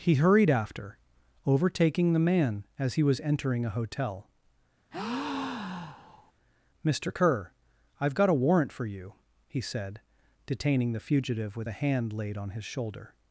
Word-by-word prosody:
He 170 -3 +4
hurried 190 +8 +7
after, 115 -8 -1 0.5
overtaking 170 +3 +3
the 160 0 +4
man 140 - +2
as 130 -3 -1
he 155 - +2
was 140 -3 +3
entering 135 -5 -1
a 115 0 -5
hotel. 110 -3 -5 2.5
"Mister 150 -6 0
Kerr, 150 - +2 0.5
I've 145 0 0
got 200 0 +5
a 175 - +6
warrant 145 +4 +4
for 125 - -7
you," 100 -1 -10 0.3
he - - -5
said, 100 +2 -6 0.5
detaining 125 -5 +1
the 110 - -5
fugitive 120 -7 -1
with 115 0 -6
a 115 - -5
hand 125 -3 -1
laid 105 -1 -6
on 100 -1 -7
his 105 -1 -9
shoulder. 115 -6 -8
130 Hz, 145 wpm, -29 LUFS, 110-155 Hz, 2.5 s, hurried